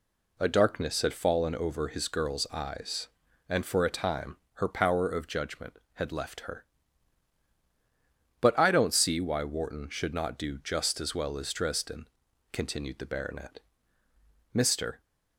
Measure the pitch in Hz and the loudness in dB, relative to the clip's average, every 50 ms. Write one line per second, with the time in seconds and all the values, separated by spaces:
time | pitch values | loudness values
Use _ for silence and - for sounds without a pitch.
0 | _ _ _ _ _ _ _ _ 92 90 - 101 104 107 - - 87 78 - - | _ _ _ _ _ _ _ _ 0 4 8 8 6 6 6 0 -4 -2 0 2
1 | - 78 - - - 90 85 85 85 80 80 - 85 82 78 78 76 76 - 78 | 0 0 0 2 2 4 4 4 2 2 0 0 -2 -2 -2 -2 -4 -4 -4 -6
2 | 76 - - 82 78 71 69 71 - - - 80 73 67 67 - - - - - | -6 -4 -2 -2 0 0 0 -2 -4 -4 -4 -6 -6 -6 -6 -8 -8 -6 -6 -6
3 | - - _ _ _ _ _ _ _ - 92 92 90 - - 92 87 82 - - | -6 -8 _ _ _ _ _ _ _ -2 -2 -2 0 2 2 4 4 4 2 0
4 | - 92 78 67 - - 82 _ _ _ _ - 98 92 - - 95 90 90 90 | 0 0 0 -2 -4 -8 -12 _ _ _ _ -2 -2 -2 2 2 4 4 4 4
5 | 92 90 85 85 78 - - 80 73 71 - - - - _ - _ _ _ - | 2 0 0 -4 -6 -4 -4 -4 -4 -4 -8 -12 -14 -14 _ -18 _ _ _ -6
6 | 90 78 80 73 67 - - - - - - - _ _ _ _ _ _ _ _ | -4 -4 -2 -6 -6 -6 -10 -12 -10 -10 -12 -12 _ _ _ _ _ _ _ _
7 | _ _ _ _ _ _ _ _ _ _ _ _ _ _ _ _ _ _ _ _ | _ _ _ _ _ _ _ _ _ _ _ _ _ _ _ _ _ _ _ _
8 | _ _ _ _ _ _ _ _ - 120 - - 165 185 180 160 117 87 - - | _ _ _ _ _ _ _ _ 6 6 6 8 4 6 6 6 4 4 4 2
9 | - 87 82 82 90 80 76 73 73 73 73 80 80 - - 73 71 73 - - | 4 4 2 0 0 0 0 -2 -2 -2 -2 -4 -4 -4 -6 -8 -8 -8 -4 -4
10 | - 82 78 87 80 64 62 - 80 73 69 69 - - 87 82 - - - - | -4 -2 -2 -2 -4 -4 -4 -6 -6 -6 -6 -8 -6 -4 -2 0 0 -2 -2 -2
11 | 80 - - 87 76 69 71 69 69 - - - 90 78 - - - - - 76 | -4 -4 -2 -2 -4 -2 -4 -6 -6 -6 -4 -2 -2 0 0 -2 -4 -6 -10 -12
12 | 80 _ _ _ _ _ _ _ _ _ - - 82 76 - 73 71 67 65 - | -12 _ _ _ _ _ _ _ _ _ -6 -4 -4 -4 -4 -6 -6 -6 -8 -8
13 | 73 71 - 67 71 - - 69 - - _ - _ _ _ _ _ _ _ _ | -8 -6 -6 -4 -4 -6 -8 -10 -12 -14 _ -20 _ _ _ _ _ _ _ _
14 | _ _ _ _ _ _ _ _ _ _ - 117 - - - - - 60 - - | _ _ _ _ _ _ _ _ _ _ 2 2 4 4 2 0 -2 -6 -6 -10
15 | _ _ _ _ _ _ _ | _ _ _ _ _ _ _